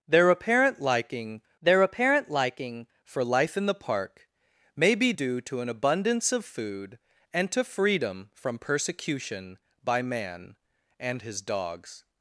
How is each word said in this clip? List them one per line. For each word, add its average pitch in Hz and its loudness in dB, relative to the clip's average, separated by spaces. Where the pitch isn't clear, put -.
Their 170 8
apparent 240 2
liking 117 -2
their 185 6
apparent 254 2
liking 127 -2
for - -4
life 127 2
in 196 0
the 196 0
park - -6
may 185 4
be 240 2
due 127 -2
to 127 -8
an 123 -4
abundance 185 0
of 240 -2
food 101 -10
and 185 -2
to 254 0
freedom 143 0
from 117 -6
persecution 117 -6
by 123 0
man 98 -8
and 123 -6
his 104 -10
dogs. 90 -8